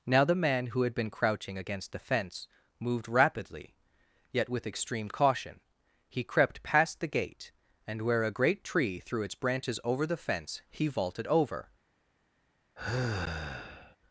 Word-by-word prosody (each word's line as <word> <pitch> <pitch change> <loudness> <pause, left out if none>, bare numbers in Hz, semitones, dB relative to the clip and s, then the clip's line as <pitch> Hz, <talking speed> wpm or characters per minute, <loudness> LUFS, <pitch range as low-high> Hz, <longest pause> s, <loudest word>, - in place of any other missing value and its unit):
Now 130 +2 +7
the 175 - +4
man 135 -8 +2
who 125 +1 0
had 125 -2 +1
been 110 -3 -2
crouching 105 -3 0
against 95 -1 -6
the - - -7
fence - - -2 0.3
moved 120 0 -2
rapidly, 125 +3 +2 0.6
yet - - +1
with 125 -2 -3
extreme 110 0 -3
caution. 135 +3 +2 0.5
He - - -3
crept - - +3
past - - +4
the - - -2
gate, - - -4 0.3
and 110 0 -6
where 115 0 +3
a 110 - +1
great 150 - +2
tree 115 - 0
threw 115 +3 -4
its 100 - -6
branches 130 -2 -1
over 130 +6 +1
the 170 0 -1
fence 85 - -4
he 155 - -1
vaulted 115 -6 -3
over. 155 -3 +2
120 Hz, 150 wpm, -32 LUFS, 110-135 Hz, 0.6 s, Now